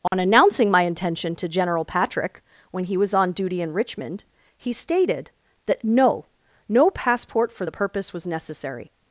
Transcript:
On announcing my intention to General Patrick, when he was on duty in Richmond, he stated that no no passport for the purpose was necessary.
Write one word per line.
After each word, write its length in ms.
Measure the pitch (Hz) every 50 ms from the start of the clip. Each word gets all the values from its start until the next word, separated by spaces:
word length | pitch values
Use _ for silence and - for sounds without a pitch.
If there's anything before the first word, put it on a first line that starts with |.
| -
On 160 | - - 190
announcing 520 | 180 185 214 240 339 403 - - 233 202
my 100 | 190 180 180
intention 520 | 175 170 - 190 175 165 - - 165 170
to 120 | - -
General 380 | 160 160 185 185 175 170 165 160
Patrick, 560 | - - 180 185 - - - - - _ - _ _ _ _ _ _
when 140 | - 185 185
he 120 | 175 202
was 160 | 180 202 185 202
on 200 | 190 190 180 175
duty 280 | - 190 185 180 175
in 120 | 170 160 151
Richmond, 500 | 190 247 - - - 135 117 170 208 _ _ _ _ _ _ _
he 160 | _ - 247 233
stated 560 | - - - 330 370 370 247 160 - 165 - _ _ _ _ _ _ _
that 160 | 214 214 - -
no 420 | 214 226 247 269 226 147 123 - _ _ _ _ _ _ _ _
no 220 | - 208 240 302 381
passport 640 | - - - 247 240 240 - - - 226 226 220
for 160 | - - 185
the 60 | 160
purpose 420 | - - 202 196 - 202 190 -
was 140 | - 175 -
necessary. 680 | 180 165 160 - - 156 - - 135 131 120 107 - _ _ _ _